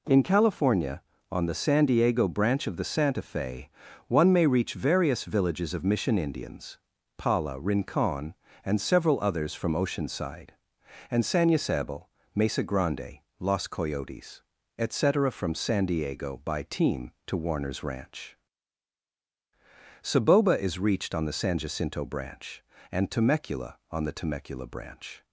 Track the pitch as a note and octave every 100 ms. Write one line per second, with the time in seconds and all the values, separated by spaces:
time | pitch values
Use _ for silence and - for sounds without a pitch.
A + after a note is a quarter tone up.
0 | - C3+ B2+ G3+ A3 - C#3 G2 C#2 C#2
1 | _ _ _ F#2 E2+ D#2+ - D3 C#3+ A#2
2 | A#2+ A#2+ G2 D#2+ G#2+ C3+ - F2 F2+ -
3 | D3 B2+ - E2 C2 B1+ - _ - -
4 | _ B2 F#3 F3+ D#3+ B2+ A2+ F#2 A#2+ F#3
5 | E3 B2 - G#2 F2+ D#2+ E2 E2+ F2+ G#2+
6 | - G#2 D2 B1+ A#1 A1+ - - _ _
7 | _ - B2 G2+ D2+ C2+ F2 G2+ F#2+ D3+
8 | A2 C#2+ D2+ - _ - - G#2 - F3+
9 | D#3+ C3 G2+ E2 D2+ - E2+ D#2+ F#2 -
10 | C#2+ - C#2 D#2+ - _ _ _ _ -
11 | - A#2+ A2+ F3 E3+ D#3+ - D#2 C2 C#2+
12 | - _ _ G2+ A2 - G2 G2 F2 C#2
13 | C2 - _ _ F#2 F#2+ - - D#2+ C#2+
14 | C#2 C2 - - _ _ _ - A2+ -
15 | C#3+ C#3+ C#3 - F2+ D#2+ - G#2+ F#2 E2+
16 | C#2+ C2+ C#2+ C2 - D2+ C#2 - D#3 C#2+
17 | B1 _ - F2 E2 D2+ C#2 C2+ D2 C2
18 | - - - _ _ _ _ _ _ _
19 | _ _ _ _ _ _ _ - - -
20 | - C3 A2+ G3 F#3+ B2 F#2+ F2+ G#2 F#2+
21 | - E2 D#2 - G2 E2+ D2+ - D#2+ -
22 | C#2 C#2 C2+ - - - _ - - F2+
23 | F#2+ - A2+ D3+ - C2+ A#1+ - _ D#2+
24 | D2+ - D#2+ D2 - C2 B1 A#1+ A1 -
25 | - - _